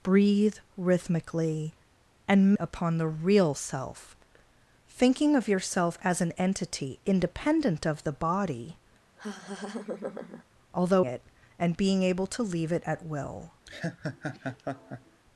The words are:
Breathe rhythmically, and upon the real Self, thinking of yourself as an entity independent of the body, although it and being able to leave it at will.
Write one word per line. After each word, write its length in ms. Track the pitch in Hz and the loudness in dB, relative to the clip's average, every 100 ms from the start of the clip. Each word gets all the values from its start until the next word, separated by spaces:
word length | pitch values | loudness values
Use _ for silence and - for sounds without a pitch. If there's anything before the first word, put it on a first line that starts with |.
Breathe 540 | - 196 202 202 214 - _ - | 6 6 6 4 2 0 _ -4
rhythmically, 960 | 180 180 - 165 - 165 165 156 156 - _ _ _ _ - | 2 2 2 -4 -2 -2 -2 -2 -8 -12 _ _ _ _ 2
and 240 | 196 196 202 | 6 6 4
upon 400 | 170 - 170 165 | 0 -4 -2 -2
the 100 | 160 | -2
real 460 | 156 170 202 165 | -2 4 6 6
Self, 640 | 135 - 139 123 - - - _ _ _ _ _ _ _ | 0 -6 -8 -8 -12 -20 -20 _ _ _ _ _ _ _
thinking 460 | - 247 262 294 294 | 2 2 4 4 4
of 120 | 208 | 2
yourself 520 | 190 - 196 170 - | -2 0 0 0 0
as 160 | 185 175 | -2 0
an 120 | 175 | -2
entity 640 | - 185 196 170 - 135 - - | 0 -2 -2 -6 -8 -8 -6 0
independent 800 | 190 175 - 294 320 277 156 165 | 2 0 -2 0 2 2 0 -2
of 160 | 151 | -2
the 120 | 160 | -6
body, 680 | 143 160 185 190 120 120 170 _ _ _ _ 208 196 - 202 202 220 214 - - - - - _ _ _ | -4 -2 -2 -4 -6 -12 -16 _ _ _ _ -14 -14 -14 -12 -10 -10 -10 -8 -8 -10 -14 -18 _ _ _
although 300 | - 180 190 | -4 2 4
it 240 | 127 123 _ _ _ - | 2 -4 _ _ _ -2
and 180 | 175 165 | -2 2
being 280 | 196 190 | 2 4
able 240 | 185 180 190 | 2 0 -4
to 160 | - | -4
leave 280 | 220 170 160 | -4 -2 -2
it 120 | 165 | -2
at 220 | - 156 165 | -4 -8 -6
will. 480 | 151 139 - 165 _ - - 165 - 151 - 147 - 135 123 - 135 - 127 _ _ _ | -8 -8 -10 -16 _ -20 -8 -8 -6 -10 -8 -10 -8 -10 -8 -10 -10 -14 -18 _ _ _